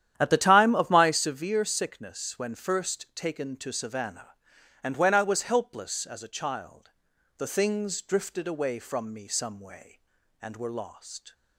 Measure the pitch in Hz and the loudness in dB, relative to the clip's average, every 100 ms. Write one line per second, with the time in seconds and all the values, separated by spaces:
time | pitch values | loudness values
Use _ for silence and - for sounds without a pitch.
0 | _ _ 143 156 185 196 226 226 170 175 | _ _ 2 4 8 8 8 4 6 8
1 | 165 151 156 135 175 214 214 - 170 - | 8 4 -2 -4 -4 -2 -2 -2 -4 -8
2 | 101 - - - 120 113 - 185 175 - | -16 -10 -12 -8 -8 -6 -2 -2 -2 -8
3 | - - 170 151 139 131 135 - 117 131 | -10 -6 -6 -4 -8 -6 -6 -6 -4 -4
4 | 113 - - _ _ _ _ _ 131 135 | -4 -8 -20 _ _ _ _ _ -8 2
5 | 185 202 202 196 - 240 233 110 95 - | 4 4 4 -2 2 0 0 -12 -8 -8
6 | - 113 113 - 147 123 90 - _ _ | -8 -12 -12 -6 -6 -6 -10 -20 _ _
7 | _ _ _ _ 139 - 208 208 208 - | _ _ _ _ -4 0 0 0 -4 -6
8 | - 196 - 185 170 151 139 120 - 127 | -2 -2 -2 -8 -6 -2 -2 -4 -6 -6
9 | 113 107 101 - 117 101 95 90 98 _ | -6 -12 -4 -4 -4 -10 -16 -18 -20 _
10 | _ _ _ _ 110 107 117 117 92 - | _ _ _ _ -12 -8 -6 -6 -8 -12
11 | - - - _ _ | -16 -16 -18 _ _